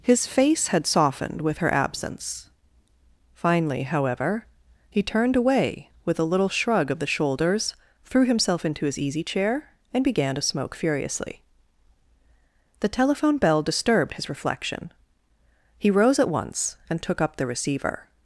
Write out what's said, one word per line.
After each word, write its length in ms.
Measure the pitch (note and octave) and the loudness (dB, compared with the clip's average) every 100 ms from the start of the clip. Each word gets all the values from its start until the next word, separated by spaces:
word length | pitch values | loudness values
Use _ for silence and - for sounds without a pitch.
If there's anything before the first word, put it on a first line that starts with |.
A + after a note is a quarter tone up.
His 240 | - B3 | 4 2
face 420 | - - C#4 D#4 - | 4 2 4 2 2
had 180 | E3+ - | 0 2
softened 540 | F3+ D3 - - - | 2 2 0 -8 -4
with 180 | D#3 D3+ | -4 0
her 120 | E3 | 0
absence. 800 | C#3 - - - - - - - _ _ _ _ _ _ _ _ | 2 0 -4 -10 -10 -10 -12 -14 _ _ _ _ _ _ _ _
Finally, 480 | _ F3 E3+ D#3+ C3+ | _ 0 2 0 -4
however, 640 | C3+ D#3 C3+ B2 C#3+ A3 - _ _ _ _ | -2 -2 -2 -2 -2 -4 -8 _ _ _ _
he 140 | G#3 | -2
turned 320 | G3+ A3 B3 | 0 0 2
away 560 | B3+ A#3+ C4+ C3 - - _ | 2 4 2 0 -4 -16 _
with 140 | - E3 | -4 0
a 60 | |
little 240 | D#3+ F#3 F#3+ | 2 2 2
shrug 400 | - - A3 C#3 | 0 0 0 0
of 100 | C#3 | -2
the 80 | C#3+ | -4
shoulders, 680 | - D3 C3 E3 G#3+ - - _ _ | -2 -2 0 0 0 -4 -8 _ _
threw 220 | - B3+ | 0 2
himself 400 | B3+ A3+ - F3 | 4 2 2 0
into 220 | E3 D3+ D3 | -2 -2 -4
his 100 | C3+ | -2
easy 260 | C#3+ D#3 | -4 -4
chair 460 | E3 G3 G3+ C4+ - _ _ | -4 -2 0 -2 -6 _ _
and 100 | B3+ | 0
began 300 | C4+ G#3+ C#3 | 2 2 0
to 60 | C3+ | -2
smoke 340 | - C#3+ B2+ | -2 -4 -6
furiously. 680 | - D#3+ C#3+ - - - - _ _ _ _ _ _ _ _ _ _ _ _ _ _ | -4 -2 -2 -2 -6 -8 -12 _ _ _ _ _ _ _ _ _ _ _ _ _ _
The 100 | G#3 | -4
telephone 480 | - C4 C#4+ D4+ D4 | 2 2 4 2 4
bell 240 | E3+ D#3 | 4 4
disturbed 540 | D#3 - - A3 C3 | 0 -2 2 2 2
his 140 | - - | -6 -10
reflection. 640 | D3 - - - - E3 _ _ _ _ _ _ _ _ _ | -6 -4 -4 -6 -10 -12 _ _ _ _ _ _ _ _ _
He 140 | G#3 | 2
rose 260 | G3 A#3 C#4 | 4 4 4
at 120 | - | 2
once 480 | D3 - - - - - | 0 -4 -6 -8 -8 -8
and 120 | E3 | -6
took 200 | - F3+ | -4 -2
up 160 | D#3 - | -2 -2
the 80 | |
receiver. 640 | B2+ A#2+ - C#3 - - - _ | -4 -4 -4 -2 -4 -6 -16 _